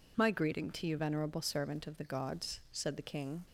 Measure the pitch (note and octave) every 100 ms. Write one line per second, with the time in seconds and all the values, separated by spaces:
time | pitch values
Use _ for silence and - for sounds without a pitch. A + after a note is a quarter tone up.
0 | - - A3 F#3+ D#3 D#3+ D#3 - E3+ D3+
1 | D3+ D3+ D3+ D#3+ - D3+ C#3+ D3+ D3+ D3+
2 | D#3 C3+ C3+ E3 - - - - D#3 C#3+
3 | - D3+ C#3 D#3+ F3